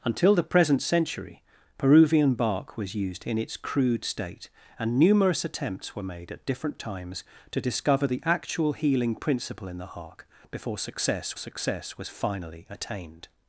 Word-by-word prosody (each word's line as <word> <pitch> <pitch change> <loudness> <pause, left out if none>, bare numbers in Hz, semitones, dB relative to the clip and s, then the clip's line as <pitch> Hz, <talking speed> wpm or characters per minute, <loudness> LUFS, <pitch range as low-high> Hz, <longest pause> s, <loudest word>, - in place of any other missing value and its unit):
Until 175 - +5
the 175 - +3
present 155 -7 +4
century 95 - -1 0.3
Peruvian 150 0 +7
bark 110 -6 -2
was 100 -3 -6
used 95 -4 -5
in 115 - -1
its 110 - -3
crude 125 -5 0
state, - - -6 0.3
and 115 +2 -1
numerous 190 +2 +5
attempts 125 -12 -6
were 105 - -6
made 85 -2 -9
at - - -12
different 140 +3 -4
times 90 -4 -8 0.3
to - - -2
discover 140 +3 +2
the 125 -1 -3
actual 165 -2 +1
healing 130 -7 +1
principle 120 -8 -3
in 90 -1 -9
the 90 +1 -11
hark 85 -2 -14 0.2
before - - -6
success - - -2
success - - -5
was - - -9
finally 85 -3 -6
attained. 85 -5 -9
120 Hz, 155 wpm, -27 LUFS, 95-150 Hz, 0.3 s, Peruvian